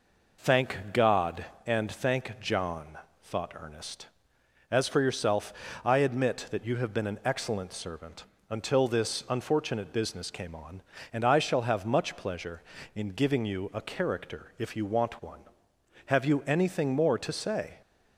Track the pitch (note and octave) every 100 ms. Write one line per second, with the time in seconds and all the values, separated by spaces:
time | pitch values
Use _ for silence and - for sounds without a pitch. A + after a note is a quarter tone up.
0 | _ _ _ _ - C3 C3 F#2+ G2+ A#2
1 | A2 G2+ E2+ F2 F2+ - - A2+ G#2+ -
2 | C3 B2+ - G#2+ - G#2 F2+ E2 D2+ D#2
3 | - _ - G2 E2+ E2+ D#2+ D2+ - -
4 | - _ _ _ _ _ _ A#2+ C3+ D3+
5 | C3 - A2 G#2 - - - - A#2 C3+
6 | C#3 B2 B2+ - - G#2 A2 A#2+ B2 A2
7 | G#2 G#2+ B2+ C3+ - G#2 F#2 - F2+ E2
8 | E2 - - _ _ A2 - C3+ B2+ A#2
9 | A2 - - B2+ - D#3 - A2+ F2+ A#2
10 | A2 F2+ E2+ - F2+ D#2+ D2+ F#2 _ -
11 | - A2+ A#2+ D3 - C3+ A#2 G#2+ G#2 C#3+
12 | F3+ - G2+ F2 F2 E2 - - - G#2+
13 | G#2 F#2 C#3 C3+ G#2+ F#2+ G2 A2 - -
14 | F3 F2+ - D#2 - - A2+ A2 G2+ A2+
15 | A#2 - - - - _ _ _ _ -
16 | - C3 C3 C#3+ - D#3 F#3 F3+ C#3+ C3
17 | D#3+ A#2+ - - - G#3+ - - _ _
18 | _